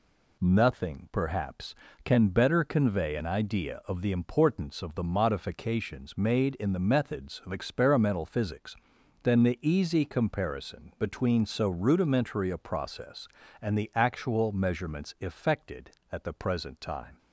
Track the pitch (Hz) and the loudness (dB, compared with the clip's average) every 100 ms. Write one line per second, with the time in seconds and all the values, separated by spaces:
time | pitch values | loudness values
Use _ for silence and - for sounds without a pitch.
0 | _ _ _ _ 90 95 123 - 85 71 | _ _ _ _ 4 6 4 2 -6 -6
1 | 82 - 80 87 71 - - - - - | -8 -4 -2 -4 -6 -12 -18 -18 -20 -16
2 | - 123 107 90 131 170 151 156 135 98 | 2 4 6 4 4 2 2 2 2 2
3 | 78 76 82 98 104 104 71 65 - 90 | -2 -2 -2 -2 0 -2 -4 -8 -8 -4
4 | 101 90 - - 160 - 73 - 87 85 | -2 -2 -2 2 2 2 -10 -8 -8 -4
5 | 85 95 113 107 - - 113 113 - 73 | -2 2 2 0 -4 -6 -4 -4 -6 -12
6 | 67 - 107 123 135 135 101 90 92 139 | -12 -2 0 2 0 -2 -2 0 2 2
7 | 143 69 69 - - 90 - - 127 143 | 0 -10 -10 -14 -10 -8 -8 0 4 4
8 | 104 92 78 123 98 67 - - _ _ | 4 0 -2 -2 -2 -6 -16 -20 _ _
9 | _ _ 120 120 120 123 147 185 175 165 | _ _ 4 6 6 4 2 2 2 2
10 | 143 135 107 - 87 69 - - 71 _ | 0 0 0 -2 -4 -6 -10 -16 -20 _
11 | 110 - 123 117 107 - 107 87 104 175 | -6 0 2 2 2 0 0 2 2 2
12 | 165 131 120 107 95 85 - 80 65 - | 4 2 0 -2 -2 -4 -6 -6 -6 -10
13 | - - - - - - 107 104 107 113 | -14 -16 -18 -20 -20 -8 -2 0 0 0
14 | 123 - - 110 110 101 92 85 85 76 | 0 0 -2 0 0 0 0 -2 -6 -8
15 | - - 92 - - 151 - 64 - _ | -10 -10 -10 -4 -2 -2 -4 -16 -16 _
16 | _ - - - 98 90 71 - - 71 | _ -8 -8 -4 -2 -2 -6 -12 -8 -8
17 | 62 - _ | -10 -20 _